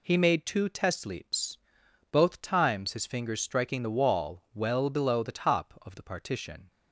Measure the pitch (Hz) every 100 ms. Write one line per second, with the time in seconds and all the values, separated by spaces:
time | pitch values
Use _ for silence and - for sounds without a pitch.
0 | - 175 170 170 - 208 202 - 190 -
1 | 104 90 - - - - _ _ _ _
2 | _ 147 175 - - 185 151 101 98 -
3 | - 123 117 110 - 131 123 131 117 113
4 | 135 92 76 92 _ 101 110 123 139 143
5 | 135 117 110 - 170 107 - - - 95
6 | - 90 - 131 - 87 92 _ _